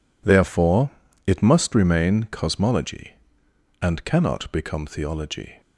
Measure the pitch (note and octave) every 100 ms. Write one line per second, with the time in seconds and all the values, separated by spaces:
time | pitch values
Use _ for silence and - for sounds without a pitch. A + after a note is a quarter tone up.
0 | _ _ G#2+ F#2+ F2+ - E2+ F#2+ C#3 _
1 | _ _ - F#2 G#2 E3+ - A2+ F2+ E2
2 | E2+ G#2+ A2 - D#2+ - G#2 G#2+ C2 -
3 | - _ _ _ _ _ _ _ F2+ E2
4 | - - D3+ A1+ - D#2+ - D#2+ D2+ -
5 | D2 D#2 D2+ - G1+ - _